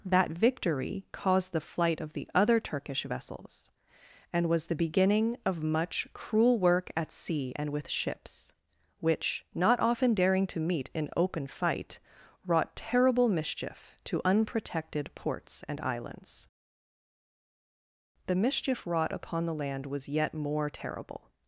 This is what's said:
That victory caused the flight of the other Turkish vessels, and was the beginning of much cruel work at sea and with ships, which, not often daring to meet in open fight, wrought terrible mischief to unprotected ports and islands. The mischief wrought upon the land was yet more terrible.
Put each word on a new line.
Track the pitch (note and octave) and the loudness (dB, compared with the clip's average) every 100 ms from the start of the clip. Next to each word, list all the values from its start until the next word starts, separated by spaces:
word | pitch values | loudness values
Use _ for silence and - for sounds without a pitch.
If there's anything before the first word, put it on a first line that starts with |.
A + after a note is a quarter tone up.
That | F#3 F#3 - | 2 2 2
victory | E3 A3+ C4 F3+ C#3 - F#3+ - | 2 2 2 0 0 -2 -4 -8
caused | - G3 F#3 F3+ | -4 2 2 2
the | D#3+ | -4
flight | - - E3+ E3 | -4 0 0 0
of | D#3 | -4
the | - - | -8 0
other | F3+ G3+ A3+ | 2 4 2
Turkish | - C#3+ - C3+ | 0 -6 -4 -8
vessels, | C3+ B2+ - - - - - _ _ _ - - _ | -4 -6 -6 -12 -10 -12 -12 _ _ _ -20 -20 _
and | F3 E3+ | 0 2
was | E3 | 0
the | - | 0
beginning | D3+ E3 E3+ F#3+ G#3 A3+ A#3+ | -2 2 4 4 4 2 0
of | G3 E3+ | -2 0
much | D#3 D#3 E3+ - - | 0 0 0 -4 -4
cruel | - - A3 A#3+ A#3 | -10 0 4 6 6
work | F3+ F3 - - | 4 4 0 -4
at | D#3+ | -4
sea | - - D#3 C3 | -6 -2 -2 -2
and | - D3+ | -4 -4
with | D3 - | -4 -4
ships, | - - - - - - _ _ _ _ _ | -4 -4 -6 -6 -8 -8 _ _ _ _ _
which, | E3 D#3+ - - _ | 0 0 -2 -6 _
not | E3 F3+ A#3+ | 0 2 4
often | A3+ A#3+ B3+ | 2 2 2
daring | G3+ F#3 F#3+ F#3+ | 4 4 4 0
to | E3 | 0
meet | D#3+ E3+ B2+ | 0 -2 -2
in | D#3+ D#3 | -4 -2
open | - D3 D#3+ | 0 0 -2
fight, | C#3 - F3 C3+ - - _ - - _ F#3 | -6 -4 -2 -2 -6 -14 _ -20 -20 _ 0
wrought | E3 - | 2 2
terrible | - - B3 C4 A#3+ A#3+ | -6 0 4 4 4 4
mischief | F3 D3+ - - - - - | 2 -2 -6 -8 -10 -20 -16
to | - E3+ | -4 0
unprotected | F#3 G#3 G#3+ A3+ - E3 - D3+ C#3+ - | 2 2 2 -2 -4 -6 -4 -6 -6 -6
ports | D#3+ - - - - | -4 -4 -8 -12 -8
and | D3 | -6
islands. | C3 A#2+ A#2+ - - - - _ _ _ _ _ _ _ _ _ _ _ _ _ _ _ _ _ - | -4 -4 -6 -12 -12 -14 -14 _ _ _ _ _ _ _ _ _ _ _ _ _ _ _ _ _ -2
The | F#3 | 2
mischief | A#3 - - - F3+ | 2 0 -2 -4 -2
wrought | E3 D#3+ | 0 0
upon | - - E3 E3+ | -4 -4 -2 -2
the | |
land | D#3 C#3 C3+ C3+ | -2 -4 -4 -4
was | C#3 C#3 | -6 -2
yet | D3 D#3 | 0 0
more | D#3 D3 D3+ D3 | -2 -2 0 -2
terrible. | - - - - G1+ _ _ | -4 -8 -8 -10 -12 _ _